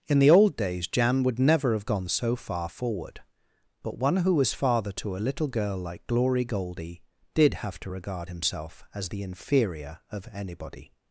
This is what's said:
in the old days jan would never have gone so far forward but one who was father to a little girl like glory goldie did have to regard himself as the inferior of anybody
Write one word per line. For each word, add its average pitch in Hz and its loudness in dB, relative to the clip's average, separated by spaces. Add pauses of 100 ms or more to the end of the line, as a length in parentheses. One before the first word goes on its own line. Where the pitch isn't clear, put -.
in 143 4
the 139 8
old 190 8
days 90 -2
jan 127 2
would 123 0
never 139 4
have 104 -2
gone 95 -2
so 120 -2
far 87 -6
forward 110 -6 (640)
but 113 -6
one 139 2
who 180 2
was 139 2
father 117 0
to 95 -6
a 92 -6
little 139 -2
girl 104 -2
like 90 -8
glory 127 0
goldie 90 -6 (300)
did 151 6
have - -8
to - -8
regard 90 -6
himself 87 -6 (100)
as 98 -6
the 101 -6
inferior 92 -2 (120)
of 104 -8
anybody 92 -10 (200)